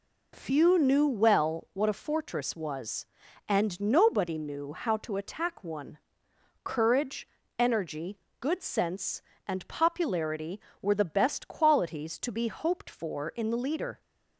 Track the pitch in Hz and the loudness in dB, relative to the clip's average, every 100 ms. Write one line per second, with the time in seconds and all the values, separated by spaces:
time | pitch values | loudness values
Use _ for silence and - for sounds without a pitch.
0 | _ _ _ - - 277 339 370 269 277 | _ _ _ -14 0 4 6 6 6 4
1 | 294 220 226 190 156 160 - 196 214 202 | 4 4 6 6 4 -2 -8 -2 0 0
2 | - 311 311 156 - 170 156 135 113 - | -2 -4 -2 -6 -6 -6 -6 -6 -6 -10
3 | - _ - - - 202 220 175 202 277 | -12 _ -20 -20 0 0 0 -2 2 4
4 | 453 233 170 160 151 143 143 156 233 220 | 4 2 -2 -4 -6 -6 -8 -6 -2 -2
5 | - 196 - - 339 - 175 156 139 151 | -2 -6 -6 -6 -6 -6 -8 -8 -10 -16
6 | _ _ _ _ _ _ - - 226 254 | _ _ _ _ _ _ -6 0 2 2
7 | 269 - - _ _ - 240 226 170 151 | 0 -8 -14 _ _ 0 2 2 -2 -6
8 | 175 208 _ _ 262 370 - - 170 185 | -8 -10 _ _ -2 -2 -2 0 0 -2
9 | - - _ _ - 190 - - 330 - | -8 -10 _ _ -6 -6 -6 2 2 2
10 | 311 180 156 156 156 202 - _ 190 202 | -2 0 -2 -4 -6 -8 -12 _ 0 2
11 | 180 196 254 - - - 311 285 180 147 | 2 2 0 0 -12 2 4 4 2 -4
12 | 160 - - 214 233 - 330 349 - - | -8 -6 -6 -2 -4 -2 -2 -2 -6 -8
13 | 165 147 151 - 220 233 262 311 147 110 | -6 -4 -4 -4 -2 -2 -2 -2 -4 -6
14 | _ _ _ | _ _ _